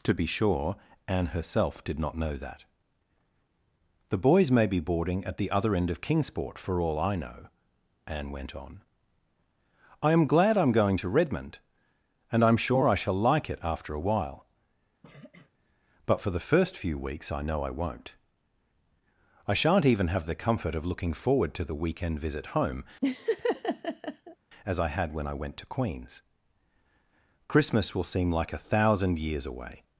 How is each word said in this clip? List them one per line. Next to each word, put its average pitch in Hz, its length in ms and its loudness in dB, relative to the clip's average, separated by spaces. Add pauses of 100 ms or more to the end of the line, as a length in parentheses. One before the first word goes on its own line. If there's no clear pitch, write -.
To 104 100 2
be 85 120 0
sure, 85 520 0 (300)
Anne 92 200 0
herself 82 560 -2
did 73 160 -4
not 78 180 -4
know 78 180 -4
that. 67 300 -14 (1400)
"The 110 80 0
boys 147 320 4
may 117 160 6
be 95 140 0
boarding 87 460 -2
at 92 120 -6
the 101 140 -2
other 101 240 2
end 87 140 2
of - 180 -6
Kingsport, 143 500 -2
for 90 240 -2
all 78 180 0
I 98 160 0
know," 62 340 -10 (580)
Anne 73 240 -8
went 69 240 -10
on. 69 260 -14 (1200)
"I 151 100 4
am 165 160 6
glad 190 300 6
I'm 156 140 4
going 104 260 4
to 90 180 -4
Redmond, 98 440 0 (720)
and 117 140 4
I 113 40 6
am 113 80 6
sure 131 300 2
I 107 80 4
shall 98 320 0
like 147 240 0
it - 100 -6
after 80 320 -4
a 76 80 -4
while. 85 440 -2 (1600)
But 101 140 2
for 101 120 -2
the 85 160 -4
first 175 280 4
few 78 220 -4
weeks 67 320 -6
I 71 120 -4
know 76 200 -2
I 67 80 -4
won't. 67 460 -8 (1300)
I 104 80 0
shan't 160 320 4
even 101 220 4
have 87 180 -2
the 82 160 -6
comfort 98 320 0
of 78 100 -4
looking 87 300 -2
forward 123 400 0
to 85 100 -4
the 76 160 -6
weekend 82 400 -4
visit 73 280 -6
home, 73 360 -2 (1800)
as 90 120 -2
I 82 100 0
had 80 260 -4
when 76 120 -4
I 71 140 -6
went 71 180 -8
to - 160 -16
Queen's. 76 480 -6 (1300)
Christmas 123 460 4
will 90 160 -2
seem 90 220 2
like 82 200 -2
a 80 120 -10
thousand 104 520 2
years 78 300 -4
away." 62 380 -12 (140)